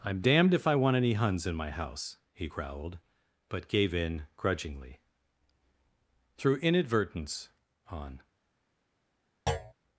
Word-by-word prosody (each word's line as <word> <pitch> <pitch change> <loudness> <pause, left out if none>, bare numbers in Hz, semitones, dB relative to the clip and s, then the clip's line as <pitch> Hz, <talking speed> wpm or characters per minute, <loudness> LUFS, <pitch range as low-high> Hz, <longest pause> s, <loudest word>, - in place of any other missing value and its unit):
I'm 100 -2 -3
damned 170 - +7
if - - -1
I 155 -2 +5
want 135 -1 +4
any 120 -2 +3
Huns 105 -5 0
in 90 -3 -2
my" 80 -1 -5
house," 75 -3 -7 0.2
he - - -7
growled; 75 +5 -9 0.5
but - - -7
gave 100 -4 +2
in 80 -3 -3
grudgingly. 75 -9 -4 1.4
Through 135 0 +3
inadvertence 115 - 0 0.4
on 70 -3 -12
90 Hz, 115 wpm, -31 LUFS, 80-125 Hz, 1.4 s, damned